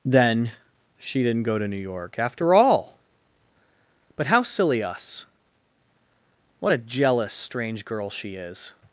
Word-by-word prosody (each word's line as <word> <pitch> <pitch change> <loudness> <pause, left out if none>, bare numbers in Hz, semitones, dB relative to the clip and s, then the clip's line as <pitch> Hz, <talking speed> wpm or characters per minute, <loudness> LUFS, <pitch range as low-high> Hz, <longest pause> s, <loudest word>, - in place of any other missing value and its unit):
"Then 120 -3 +4 0.5
she 130 - -2
didn't 115 -1 +1
go 110 -1 -1
to 105 -1 -3
New 100 -1 -6
York, 90 -2 -10
after 150 +10 +2
all! 230 +6 +5 1.2
But - - -3
how 235 +1 +6
silly 185 - +2
us. - - -6 1.3
What - - +2
a - - +5
jealous, 120 -2 0
strange 110 -3 -4
girl 105 -3 -6
she 105 0 -7
is!" 90 -1 -10
115 Hz, 135 wpm, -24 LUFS, 105-130 Hz, 1.3 s, how